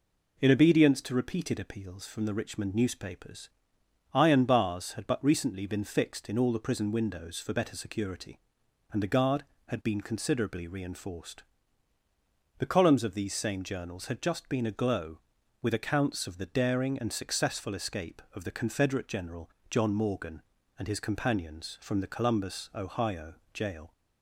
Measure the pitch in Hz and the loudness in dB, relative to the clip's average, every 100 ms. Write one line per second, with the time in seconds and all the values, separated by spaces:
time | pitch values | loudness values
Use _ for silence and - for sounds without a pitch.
0 | _ _ _ _ 135 135 160 160 151 131 | _ _ _ _ 6 8 8 10 8 6
1 | - 127 - 180 - 135 95 107 95 95 | 0 -2 0 -4 -2 -4 -4 -10 -12 -12
2 | - - 107 101 - - 98 104 120 - | -12 -4 -2 -2 -4 -4 -2 2 0 0
3 | 98 90 - - - _ _ _ _ _ | -10 -10 -16 -16 -20 _ _ _ _ _
4 | _ 135 160 139 123 123 95 87 - - | _ 4 6 6 6 4 4 -4 -8 -10
5 | - 127 135 156 127 95 98 104 101 - | -2 2 4 4 0 -4 -4 -4 0 0
6 | 120 - - 107 123 113 - 117 104 113 | -2 -4 -2 2 2 0 -2 -2 0 0
7 | 113 85 82 - - 110 110 - - - | -2 -4 -10 -10 -4 -4 -4 -8 -8 -4
8 | 98 90 - - _ _ _ _ _ 104 | -4 -6 -14 -20 _ _ _ _ _ -2
9 | 98 131 131 143 - _ - 117 - 104 | 2 2 2 0 -4 _ -8 -2 0 -2
10 | - 110 - 139 101 90 85 95 90 90 | -2 -4 0 0 0 -4 -8 -8 -8 -8
11 | 98 85 - - _ _ _ _ _ _ | -8 -10 -12 -18 _ _ _ _ _ _
12 | _ _ _ _ _ _ 139 180 180 135 | _ _ _ _ _ _ 2 6 6 6
13 | 107 104 98 - 113 95 92 95 87 87 | 4 -2 -4 -4 -4 -4 -6 -6 -8 -10
14 | - 120 - - - 135 113 104 127 110 | -8 -4 -4 -4 -4 -2 -2 -2 0 0
15 | 80 78 _ _ _ _ 120 107 - 147 | -4 -14 _ _ _ _ -2 0 0 2
16 | 143 - - 90 95 131 127 127 131 135 | 2 -2 -8 -8 -2 0 2 2 0 -2
17 | 113 - - - 147 - - 95 - 107 | -4 -6 -4 0 0 -2 -6 -6 -6 -6
18 | 85 - - 101 87 - 113 - 143 131 | -8 -12 -16 -10 -10 -4 -4 2 2 2
19 | - 104 85 85 80 _ _ 127 110 104 | -4 -8 -6 -10 -14 _ _ 0 2 2
20 | 107 95 80 80 _ _ _ - 95 104 | 0 -2 -6 -10 _ _ _ -10 -6 -4
21 | - 101 127 107 82 78 - - - 104 | -4 -2 0 -2 -4 -12 -14 -16 -4 -2
22 | 95 - 120 110 92 - - - 95 - | -2 -2 0 2 -2 -10 -12 -8 -6 -2
23 | 113 87 80 - _ - 107 80 76 _ | -2 -2 -12 -18 _ -6 -6 -6 -16 _
24 | _ _ | _ _